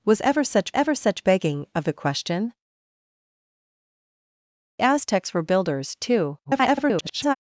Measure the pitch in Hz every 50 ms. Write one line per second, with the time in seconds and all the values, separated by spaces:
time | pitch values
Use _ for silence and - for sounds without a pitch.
0 | _ 208 214 - - 269 277 302 277 - - 214 190 - - 254 285 311 294 -
1 | - 214 190 - _ - 190 190 - 156 143 143 - _ _ 170 143 165 147 -
2 | - 143 143 - - - 170 180 214 240 _ _ _ _ _ _ _ _ _ _
3 | _ _ _ _ _ _ _ _ _ _ _ _ _ _ _ _ _ _ _ _
4 | _ _ _ _ _ _ _ _ _ _ _ _ _ _ _ - - 254 277 294
5 | - - 214 190 - - - 175 160 - 185 190 185 170 143 135 135 - - _
6 | - - 247 220 165 143 147 - _ 143 269 262 262 240 277 277 285 285 214 165
7 | - 170 - - 262 294 269 _